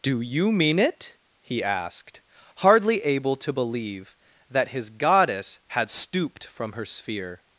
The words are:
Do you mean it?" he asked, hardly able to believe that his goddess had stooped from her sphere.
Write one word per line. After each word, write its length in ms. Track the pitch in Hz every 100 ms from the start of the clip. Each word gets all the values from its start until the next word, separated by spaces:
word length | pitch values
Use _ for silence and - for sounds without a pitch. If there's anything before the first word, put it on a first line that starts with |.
Do 200 | 139 123
you 300 | 120 143 202
mean 280 | 208 151 165
it?" 380 | 269 - - _ _ _
he 240 | _ 120
asked, 580 | 98 98 87 - - - _ _ - -
hardly 440 | 190 220 208 226
able 320 | 147 139 135
to 180 | 135 -
believe 640 | 135 120 120 110 95 95 _ _ _ _
that 200 | 131 117
his 200 | 135 107
goddess 720 | 110 147 190 170 98 - - _
had 200 | 120 110
stooped 580 | - - 185 160 - -
from 260 | - 110
her 120 | 110
sphere. 580 | 104 - - 104 92 90 _